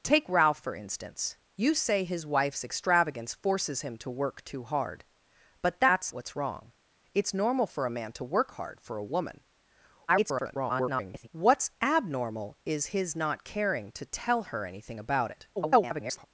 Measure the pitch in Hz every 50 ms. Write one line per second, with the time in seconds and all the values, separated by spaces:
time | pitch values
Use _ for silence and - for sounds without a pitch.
0 | - - 294 311 - - 185 175 156 156 151 - - - 95 90 104 98 - -
1 | - 90 - - - - - _ _ _ _ - 214 285 320 - - - 208 196
2 | 185 165 180 170 156 151 147 135 139 143 - - - 120 - - - 190 175 175
3 | 170 156 147 120 113 117 - _ - 196 190 190 - - 139 - - 120 117 110
4 | - 131 123 127 139 135 - - _ - - 131 117 113 151 143 123 101 80 -
5 | - _ _ _ _ _ _ _ _ _ _ _ - 180 - _ 254 269 180 180
6 | - - - 131 - - - 143 143 131 92 - - - _ _ _ _ _ _
7 | _ _ _ 202 202 - - 190 202 233 262 262 226 - - 147 135 120 117 120
8 | 113 110 117 - 131 123 156 214 262 - - - 87 - - - _ - 117 107
9 | 104 107 139 180 170 - - - _ _ _ _ _ _ _ _ _ _ _ _
10 | _ - 175 202 214 - 143 123 - - - 139 135 117 117 131 127 123 135 127
11 | 101 92 107 - - - - 160 170 226 277 - - - _ _ 233 262 311 330
12 | 254 175 139 127 123 113 110 110 104 104 - _ _ 156 156 147 143 - - 196
13 | 190 170 - 160 160 151 143 - _ - - 208 208 202 170 120 104 101 - -
14 | 143 _ - - - 240 240 233 202 - - 110 101 90 92 - - - 117 110
15 | 104 - 139 135 120 107 - _ - _ _ 202 165 156 269 233 190 120 - 151
16 | 107 87 - - - _